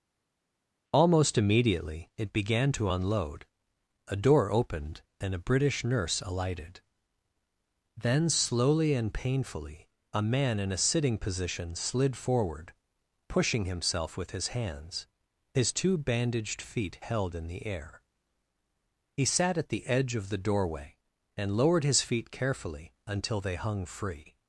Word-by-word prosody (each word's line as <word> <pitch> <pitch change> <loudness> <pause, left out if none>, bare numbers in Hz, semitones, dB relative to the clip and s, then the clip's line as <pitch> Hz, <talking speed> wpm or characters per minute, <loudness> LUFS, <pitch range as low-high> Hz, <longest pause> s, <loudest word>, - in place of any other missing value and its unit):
Almost 155 -1 +6
immediately 100 -8 +2
it 110 -3 -6
began 115 +6 +2
to 105 -6 -1
unload. 90 -3 -2 0.6
A 100 - -4
door 130 -1 +5
opened 85 -9 -2 0.2
and 100 -1 -4
a 90 -1 -7
British 135 +1 +2
nurse 120 -10 0
alighted. 90 -2 -6 1.2
Then 130 +8 +2
slowly 145 +3 +4
and 115 -6 -1
painfully 105 - -5 0.2
a 105 - 0
man 120 0 +1
in 95 -1 -2
a 95 - -3
sitting 140 - +3
position 90 -4 -5
slid 130 +8 0
forward, 100 - -2 0.6
pushing 100 - +2
himself 85 -2 -2
with 95 0 -7
his 95 -2 -2
hands, 95 - -6 0.5
his 120 -5 +3
two 185 +1 +2
bandaged 120 -5 -1
feet 105 -9 -6
held 100 -7 -3
in 80 -1 -8
the 90 +5 -10
air. 90 - -9 1.1
He 135 - 0
sat 180 +6 +3
at 155 - -2
the - - -5
edge 125 -1 +1
of 100 -4 -4
the 105 - -2
doorway 95 -7 -2 0.4
and 100 0 -2
lowered 160 +5 +4
his 135 -5 +6
feet 115 -2 -3
carefully 85 - -5
until 100 +1 -3
they 95 -2 -4
hung 100 0 -4
free. 75 -3 -9
105 Hz, 135 wpm, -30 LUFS, 90-125 Hz, 1.2 s, Almost